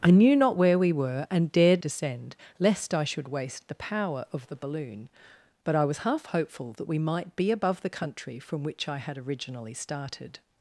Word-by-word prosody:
I 175 - +7
knew 220 +10 +10
not 265 -6 +5
where 180 0 +6
we 180 -1 +5
were, 135 -2 -2
and 170 -4 +1
dared 175 +2 +7
descend, 145 -5 -6 0.2
lest 190 -1 +2
I 155 - +1
should 145 -1 -4
waste 130 -3 -7
the 150 - -10
power 195 -9 -4
of 135 -5 -8
the 145 - -11
balloon, 140 -6 -9 0.5
but 160 - 0
I 150 -1 +5
was 145 +1 -2
half 295 +7 -1
hopeful 135 -7 -4
that - - -10
we 160 -1 -1
might 170 +3 -3
be 190 +4 +1
above 190 -4 0
the 190 - -2
country 135 -8 -9
from 150 +2 -7
which 155 0 -5
I 145 - -4
had 140 +1 -9
originally 125 -4 -8
started. 140 -2 -9
155 Hz, 205 wpm, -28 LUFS, 135-180 Hz, 0.5 s, knew